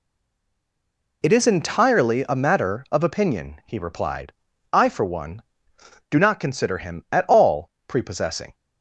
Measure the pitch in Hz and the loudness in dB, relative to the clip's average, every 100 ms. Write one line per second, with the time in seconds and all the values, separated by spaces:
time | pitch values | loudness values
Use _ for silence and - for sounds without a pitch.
0 | _ _ _ _ _ _ _ _ _ _ | _ _ _ _ _ _ _ _ _ _
1 | _ _ 156 233 240 185 - - 247 220 | _ _ 2 4 4 2 -2 2 4 4
2 | 117 120 135 131 139 185 95 107 - - | 2 0 -2 0 0 0 0 -4 -4 -2
3 | 165 196 202 104 71 76 _ 110 85 - | 0 0 -2 -2 -8 -16 _ -8 -8 -6
4 | 80 69 65 _ _ _ _ 175 247 - | -6 -6 -12 _ _ _ _ 2 2 0
5 | 101 85 76 101 _ _ _ _ - _ | -4 -4 -10 -14 _ _ _ _ -20 _
6 | _ 147 208 202 151 127 107 90 85 85 | _ 2 2 0 -6 -4 -4 -4 -8 -12
7 | _ 165 - 226 135 76 - _ - 131 | _ -2 4 4 4 2 -8 _ -6 -6
8 | - 90 85 - - _ _ _ | -4 -6 -6 -6 -14 _ _ _